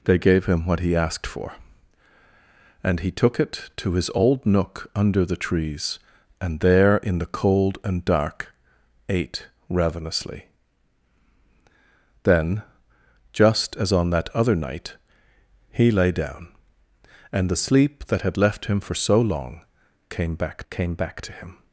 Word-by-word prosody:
They 95 Hz, -, +5 dB
gave 95 Hz, +2 st, +4 dB
him 85 Hz, -4 st, +1 dB
what 85 Hz, -2 st, 0 dB
he 85 Hz, -1 st, 0 dB
asked 80 Hz, -1 st, -1 dB
for -, -, -10 dB, 1.3 s
and 90 Hz, -3 st, 0 dB
he 95 Hz, -1 st, -3 dB
took -, -, +1 dB
it -, -, -3 dB
to 95 Hz, -, -3 dB
his 90 Hz, -1 st, 0 dB
old 130 Hz, +2 st, +3 dB
nook 100 Hz, -2 st, 0 dB
under 100 Hz, -2 st, +3 dB
the 90 Hz, -1 st, -3 dB
trees 80 Hz, -4 st, -3 dB, 0.4 s
and 85 Hz, -5 st, -6 dB
there 95 Hz, +3 st, +6 dB
in 95 Hz, -5 st, -3 dB
the 85 Hz, -, -5 dB
cold 95 Hz, +1 st, +1 dB
and 90 Hz, -5 st, -3 dB
dark 80 Hz, -5 st, -1 dB, 0.6 s
ate 90 Hz, -3 st, -4 dB, 0.2 s
ravenously. 85 Hz, -2 st, -3 dB, 1.8 s
Then, 85 Hz, +5 st, +3 dB, 0.7 s
just 110 Hz, 0 st, +4 dB
as 105 Hz, -3 st, -1 dB
on 85 Hz, -2 st, +3 dB
that 85 Hz, -1 st, -1 dB
other 115 Hz, -1 st, +3 dB
night, 80 Hz, -, -7 dB, 0.7 s
he 120 Hz, 0 st, +4 dB
lay 90 Hz, -4 st, +3 dB
down 80 Hz, +1 st, -7 dB, 0.8 s
and 95 Hz, -2 st, -1 dB
the 90 Hz, -, 0 dB
sleep 140 Hz, +2 st, +3 dB
that 110 Hz, -6 st, -2 dB
had 95 Hz, -, -2 dB
left 105 Hz, +2 st, +1 dB
him 100 Hz, -2 st, 0 dB
for -, -, -7 dB
so 105 Hz, +3 st, +4 dB
long 75 Hz, -, -4 dB, 0.5 s
came 85 Hz, -2 st, -4 dB
back -, -, -7 dB
came 85 Hz, -2 st, -4 dB
back -, -, -6 dB
to -, -, -11 dB
him. -, -, -17 dB
90 Hz, 145 wpm, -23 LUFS, 85-100 Hz, 1.8 s, there